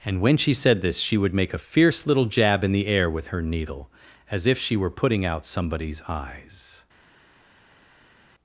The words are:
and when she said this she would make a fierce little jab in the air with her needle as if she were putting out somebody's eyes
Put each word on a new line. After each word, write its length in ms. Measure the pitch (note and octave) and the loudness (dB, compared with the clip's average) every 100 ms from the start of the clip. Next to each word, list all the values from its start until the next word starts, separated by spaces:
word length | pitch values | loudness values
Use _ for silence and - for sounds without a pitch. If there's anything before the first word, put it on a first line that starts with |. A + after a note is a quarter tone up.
and 180 | G#2+ F#2 | -4 0
when 160 | A2 D3 | 2 2
she 160 | - | 2
said 280 | B2 C3 G#2 | 2 4 4
this 160 | F2+ D#2 | 2 -2
she 200 | - G#2+ | -2 0
would 160 | G2 | 2
make 200 | F#2+ F#2 | 0 -2
a 60 | D#2 | -4
fierce 460 | - D#3 E3 - | -2 4 4 2
little 200 | D3 C3+ | 0 0
jab 380 | A#2 A#2+ G#2 G2+ | 2 2 4 4
in 80 | G2 | 2
the 160 | G2 G2+ | 0 2
air 220 | G2 F2 | 0 0
with 180 | D#2+ D#2 | -2 -6
her 140 | F2+ | -6
needle 480 | D#2+ E2 D#2 C2+ C2+ _ - _ _ | -4 -4 -6 -10 -14 _ -20 _ _
as 180 | G2+ A2 | 0 2
if 100 | B2+ | 2
she 200 | - G#2+ | 0 0
were 140 | F#2 | -2
putting 340 | - C3+ G#2+ | 0 0 0
out 200 | F#2 D#2+ | 0 -4
somebody's 560 | - - F2 D#2 D#2+ D2+ - | -6 -4 -4 -4 -6 -8 -8
eyes 760 | D#2 C#2 D2 - - - - _ _ _ _ _ _ _ _ _ _ _ _ _ _ _ _ | -8 -8 -16 -20 -20 -18 -20 _ _ _ _ _ _ _ _ _ _ _ _ _ _ _ _